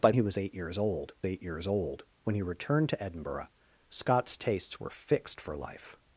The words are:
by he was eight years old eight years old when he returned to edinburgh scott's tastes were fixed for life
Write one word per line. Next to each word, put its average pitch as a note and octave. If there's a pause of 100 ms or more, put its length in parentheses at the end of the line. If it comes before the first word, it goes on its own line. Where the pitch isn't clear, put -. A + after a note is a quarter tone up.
by A2+
he A#2+
was G2+
eight G2
years F2+
old G2+
eight F#2
years E2+
old F2+ (200)
when G#2+
he G2+
returned C#3+
to -
edinburgh D2+ (400)
scott's -
tastes -
were -
fixed -
for D2+
life - (200)